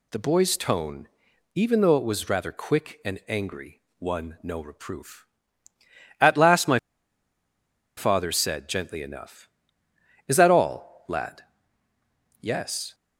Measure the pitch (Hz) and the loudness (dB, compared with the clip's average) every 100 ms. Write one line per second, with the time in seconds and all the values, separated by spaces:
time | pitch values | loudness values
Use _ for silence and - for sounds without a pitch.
0 | _ 110 135 175 185 - - 98 78 71 | _ -6 0 2 2 0 -2 -2 -2 -10
1 | 71 _ _ _ _ 175 226 226 190 143 | -18 _ _ _ _ -4 0 4 4 4
2 | 117 101 - 98 85 - - 151 - - | 2 -4 -2 -4 -4 -12 -2 -2 -2 -10
3 | 101 98 - 107 98 73 69 _ _ _ | -8 -8 -6 -6 -6 -10 -16 _ _ _
4 | 90 85 82 82 90 82 76 73 - 82 | -6 -6 -8 -12 -10 -8 -10 -16 -14 -14
5 | - - _ _ _ _ _ _ _ - | -14 -20 _ _ _ _ _ _ _ -20
6 | - _ 147 147 165 175 - 123 _ _ | -20 _ 4 6 6 6 2 0 _ _
7 | _ _ _ _ _ _ _ _ _ - | _ _ _ _ _ _ _ _ _ -4
8 | 110 95 87 80 - 76 69 98 82 82 | 0 0 0 -4 -4 -6 -6 -6 -6 -10
9 | 71 69 - - _ _ _ _ _ _ | -10 -14 -18 -20 _ _ _ _ _ _
10 | _ _ - 139 175 175 78 64 - - | _ _ -2 4 6 6 2 -6 -16 -20
11 | - 82 64 - _ _ _ _ _ _ | -6 -6 -6 -12 _ _ _ _ _ _
12 | _ _ _ _ 104 131 - - - _ | _ _ _ _ -6 -6 -6 -10 -10 _
13 | _ | _